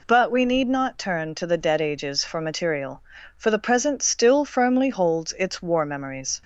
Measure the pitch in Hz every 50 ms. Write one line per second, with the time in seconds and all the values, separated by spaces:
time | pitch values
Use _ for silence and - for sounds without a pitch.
0 | - - 233 247 233 - 233 254 254 247 247 262 269 240 262 262 262 254 - -
1 | - 202 180 165 160 160 156 - 185 170 175 165 165 165 156 156 160 151 147 139
2 | 147 139 139 139 - - - 165 160 160 151 - 180 170 156 143 139 131 135 -
3 | - - - - - - _ - - 226 214 214 - - 240 247 240 294 285 -
4 | - - - - 233 240 269 285 285 - - 254 247 247 254 254 262 269 - 196
5 | 180 170 165 165 160 - - - 190 180 - - - 170 170 165 151 147 147 139
6 | 139 135 135 135 135 - - - -